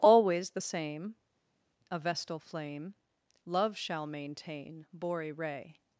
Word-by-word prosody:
Always 190 -5 +10
the 190 +1 -4
same, 170 +4 -3 0.8
a 175 - -1
vestal 170 0 -1
flame, 155 +2 -7 0.5
Love 190 +5 +3
shall 160 -6 -2
maintain 150 +1 -8
bori 170 -3 -3
ray. 155 +1 -6
165 Hz, 110 wpm, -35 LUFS, 150-180 Hz, 0.8 s, Always